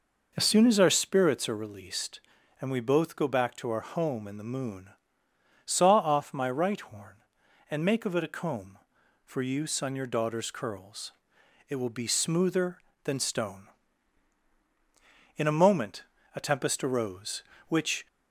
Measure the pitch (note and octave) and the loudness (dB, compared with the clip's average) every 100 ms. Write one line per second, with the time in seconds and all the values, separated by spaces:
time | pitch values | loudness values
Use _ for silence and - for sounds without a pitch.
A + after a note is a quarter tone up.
0 | _ _ _ - - G#3 A#3+ G#3 F3 - | _ _ _ -2 4 6 8 8 6 4
1 | - F#3+ F3 A#2 - G#2+ G#2+ G2+ F#2 - | 2 4 4 2 -4 -6 -8 -12 -10 -8
2 | - - _ _ _ _ C3 C3 A#2 D3 | -8 -14 _ _ _ _ -4 -2 4 4
3 | D#3+ - D3 B2+ B2 - B2 A2 - F3 | 4 -2 0 2 0 -2 -4 -4 -4 -4
4 | D#3+ A#2 G2+ G#2 G#2+ C3 B2+ F#2+ F#2+ _ | -2 -4 -8 -10 -8 -6 -6 -10 -16 _
5 | _ _ _ _ _ _ - - F3+ G#3+ | _ _ _ _ _ _ -6 4 6 6
6 | D#3 D3 - C#3 B2+ B2+ F#3 G#3 - G#2 | 4 0 0 -4 -4 0 -2 -2 -10 -18
7 | G2+ - _ _ _ _ _ D3+ F3 A3 | -20 -20 _ _ _ _ _ -2 0 0
8 | G#3+ F3 D#3+ - E3+ A#2+ F#2+ F#2+ _ _ | 0 -2 -4 -6 -6 -6 -10 -20 _ _
9 | _ _ _ C#3 C3 C3+ D#3 - C#3 C3+ | _ _ _ -6 -2 -2 -4 -4 -4 -4
10 | C3 A#2 A2+ A2+ - - B2 G2 F#2+ - | -2 -2 0 -4 -8 -6 -6 -6 -12 -16
11 | - _ _ _ _ _ _ C#3 B2 A2+ | -16 _ _ _ _ _ _ -4 -4 -4
12 | A2+ - - E3 F#3 F3+ F3+ F3+ _ _ | -2 -2 0 2 2 0 -2 -6 _ _
13 | - C3+ - - G#2 F#2+ G2+ _ _ _ | -4 -2 -2 -2 -4 -8 -20 _ _ _
14 | _ _ _ _ _ _ _ _ _ _ | _ _ _ _ _ _ _ _ _ _
15 | _ _ _ - D3+ D3+ F#3 F3 G#2 - | _ _ _ -2 0 6 6 6 -2 -8
16 | - _ _ - - C3+ D3 - C#3 B2+ | -20 _ _ -10 -2 -2 0 -2 0 0
17 | G#2+ F#2 G#2+ - - - _ D#3+ D3+ - | -2 -6 -10 -12 -14 -20 _ -2 0 -6
18 | - _ _ | -8 _ _